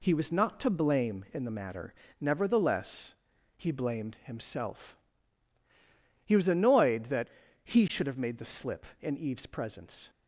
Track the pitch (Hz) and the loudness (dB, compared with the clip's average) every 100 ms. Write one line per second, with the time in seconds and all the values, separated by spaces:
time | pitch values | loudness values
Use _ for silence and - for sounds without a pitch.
0 | - 156 151 170 214 - 262 170 151 143 | 2 2 2 0 0 0 -2 0 2 2
1 | 117 98 95 156 120 107 98 92 85 - | 0 -4 -8 -8 -6 -6 -8 -8 -12 -16
2 | - _ 147 147 196 226 160 98 - - | -20 _ -2 0 2 2 2 0 -4 -12
3 | - _ _ _ _ _ 170 131 123 113 | -14 _ _ _ _ _ -6 -2 -2 -2
4 | 110 - - 117 - 143 110 - - - | -8 -10 -14 -12 -8 -6 -6 -8 -20 -20
5 | _ _ _ _ _ _ _ _ _ _ | _ _ _ _ _ _ _ _ _ _
6 | _ _ - 208 180 170 220 269 139 113 | _ _ 2 4 4 4 6 6 6 2
7 | 117 131 123 - _ _ - 233 202 - | 0 -2 -2 -10 _ _ 2 4 4 0
8 | 139 131 120 117 113 - 131 90 - - | -2 -2 -4 -4 -8 -6 -6 -8 -10 -10
9 | 151 143 151 123 - - 113 92 85 - | -6 -4 -4 -6 -8 -8 -8 -8 -16 -16
10 | - _ | -16 _